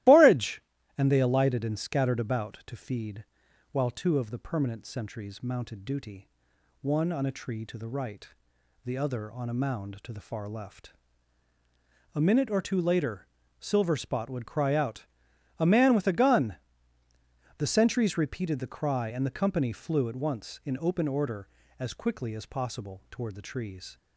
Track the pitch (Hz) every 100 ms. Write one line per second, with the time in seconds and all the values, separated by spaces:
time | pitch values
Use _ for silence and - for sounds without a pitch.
0 | - 311 294 147 - - _ _ _ -
1 | 139 135 127 131 135 123 110 107 - 143
2 | 127 120 107 123 104 - - 113 - 123
3 | 107 104 - _ _ _ _ 139 123 -
4 | 180 143 110 113 - 165 135 113 - 131
5 | 107 - 101 98 123 123 120 104 101 139
6 | 110 95 _ _ _ _ _ _ 131 151
7 | 170 156 135 131 - 113 110 110 113 139
8 | 123 101 - _ _ _ _ _ 123 127
9 | 143 120 107 117 120 120 139 117 98 98
10 | - 104 - 110 104 110 98 - - _
11 | _ _ _ _ _ _ _ _ _ _
12 | _ 147 160 240 269 202 - 190 170 180
13 | 139 98 _ _ _ _ - 208 175 147
14 | - 127 113 127 113 - 139 147 131 -
15 | _ _ _ _ _ _ 165 220 262 226
16 | 196 170 262 233 117 - _ _ _ _
17 | _ _ _ _ _ - 147 - 226 -
18 | 214 - 151 - 175 143 127 - 151 131
19 | 113 120 135 - 196 185 123 110 - 160
20 | 120 123 151 117 - - 143 131 165 180
21 | 151 139 143 104 98 _ _ _ 123 -
22 | 120 - 120 110 - 135 127 - 101 95
23 | _ - 117 98 - 131 110 95 - -
24 | _